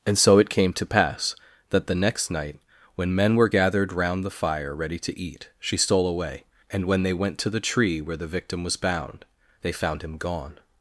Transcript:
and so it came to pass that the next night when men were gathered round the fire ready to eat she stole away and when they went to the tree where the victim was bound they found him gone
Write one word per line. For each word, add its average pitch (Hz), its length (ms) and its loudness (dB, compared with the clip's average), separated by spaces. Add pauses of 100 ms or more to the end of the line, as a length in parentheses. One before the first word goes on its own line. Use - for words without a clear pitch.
and 101 120 2
so 101 220 8
it 107 100 4
came 92 240 2
to - 120 -4
pass - 500 0 (340)
that - 180 0
the 95 80 -2
next 98 360 0
night 76 260 -6 (380)
when 90 200 -2
men 104 200 4
were 113 140 6
gathered 98 460 2
round 90 320 0
the 98 60 -4
fire 76 440 -4
ready 80 260 -6
to - 180 -6
eat - 400 -12
she - 180 -4
stole 92 320 2
away 85 360 -4 (260)
and 98 160 -2
when 95 160 2
they 92 100 0
went 90 260 -2
to - 120 -2
the 110 100 -2
tree 95 400 0
where 80 160 -6
the 85 100 -6
victim 87 380 -6
was 87 120 -4
bound - 480 -4 (380)
they 90 100 -2
found 78 320 -4
him 80 140 -10
gone 80 420 -8 (220)